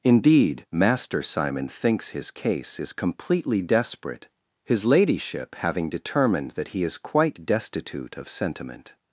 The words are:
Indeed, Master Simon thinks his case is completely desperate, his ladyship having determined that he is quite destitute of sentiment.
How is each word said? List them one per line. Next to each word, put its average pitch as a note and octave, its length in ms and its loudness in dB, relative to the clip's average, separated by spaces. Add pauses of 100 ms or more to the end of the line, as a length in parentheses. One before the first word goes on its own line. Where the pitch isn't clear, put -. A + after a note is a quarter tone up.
Indeed, A#2+ 680 6
Master F#2+ 500 2
Simon C#2 460 -4
thinks A2 420 -2
his C#2 220 -8
case - 500 -6
is D2+ 140 -8
completely A2+ 680 -2
desperate, E2+ 680 -2 (360)
his G#2+ 220 0
ladyship B2 680 2
having E2 340 -2
determined F2+ 640 0
that - 160 -6
he F#2 160 -2
is D#2+ 120 -4
quite D3+ 480 -2
destitute D#2 720 -4
of C#2 120 -12
sentiment. C#2 680 -8 (180)